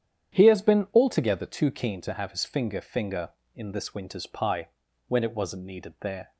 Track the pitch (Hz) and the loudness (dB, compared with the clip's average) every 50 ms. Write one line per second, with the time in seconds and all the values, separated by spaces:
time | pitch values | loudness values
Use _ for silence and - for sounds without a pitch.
0 | _ _ _ _ _ _ - - 202 220 214 196 - - 208 208 196 - - 226 | _ _ _ _ _ _ 4 8 8 8 8 6 4 4 4 4 2 4 4 4
1 | 269 254 - - 123 110 98 90 - - - - 156 135 - - - 113 98 92 | 4 6 2 0 0 0 0 -2 -4 -10 -2 0 0 0 0 -2 -4 -4 -4 -6
2 | - - 98 - 101 95 - - - - - 143 123 107 98 92 - - - 123 | -8 -8 -6 -6 -6 -6 -6 -8 -8 -4 -4 -4 -2 -2 -4 -6 -8 -4 -6 -4
3 | 107 101 95 90 82 - _ _ _ _ _ - 110 101 92 107 - - _ 104 | -4 -2 -4 -4 -6 -8 _ _ _ _ _ -10 -10 -6 -6 -6 -8 -6 _ -10
4 | 95 87 - 92 - - - - 113 107 92 87 82 _ _ _ _ _ _ _ | -10 -8 -10 -12 -12 -12 -6 -4 -2 -2 -2 -4 -6 _ _ _ _ _ _ _
5 | _ _ 127 120 113 113 113 107 98 87 95 92 92 95 95 92 - 85 - _ | _ _ 0 0 0 0 -2 -4 -4 -4 -6 -10 -10 -10 -12 -12 -12 -14 -14 _
6 | - 101 95 92 95 _ _ | -8 -6 -6 -6 -12 _ _